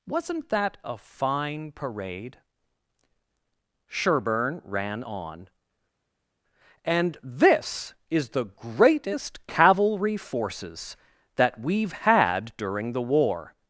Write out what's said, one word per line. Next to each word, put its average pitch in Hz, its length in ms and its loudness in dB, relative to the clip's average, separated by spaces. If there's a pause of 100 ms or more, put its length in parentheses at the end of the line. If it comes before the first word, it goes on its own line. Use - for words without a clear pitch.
"Wasn't 330 420 -6
that 202 340 -2
a 117 140 -8
fine 147 720 -4
parade?" 104 680 -10 (1500)
Sherburne 127 760 -2
ran 101 400 -6
on. 87 480 -10 (1300)
"And 170 380 0
this - 720 2 (160)
is 156 200 0
the 127 140 0
greatest 190 1040 0
cavalry 202 720 4
forces 101 800 -8 (380)
that 123 240 2
we've 185 340 -2
had 113 640 2
during 107 360 -4
the 127 80 -2
war. 120 540 0 (140)